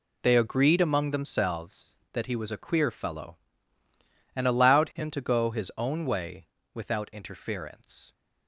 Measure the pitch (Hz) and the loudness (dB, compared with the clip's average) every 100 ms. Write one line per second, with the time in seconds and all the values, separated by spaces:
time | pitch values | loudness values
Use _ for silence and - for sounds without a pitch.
0 | _ _ 123 120 110 131 143 175 165 147 | _ _ 4 4 4 4 4 6 4 2
1 | 147 139 143 - 92 85 87 - - _ | 2 -2 -2 0 0 -2 -4 -6 -6 _
2 | _ - 113 120 107 107 - 165 139 - | _ -8 -4 -4 -4 -6 -2 0 0 -2
3 | 90 78 - - _ _ _ _ _ _ | -6 -6 -10 -16 _ _ _ _ _ _
4 | _ _ _ 131 127 123 127 143 156 - | _ _ _ -2 0 4 6 6 2 -6
5 | 151 143 127 120 117 110 95 - 123 160 | -6 -6 -2 0 0 -2 -6 -4 -4 -2
6 | 151 98 85 90 _ _ _ 117 - 110 | -2 -2 -4 -12 _ _ _ -12 -4 -4
7 | 107 104 - 95 - 98 76 - - - | -4 -12 -14 -10 -6 -6 -8 -14 -14 -14
8 | - _ _ _ | -14 _ _ _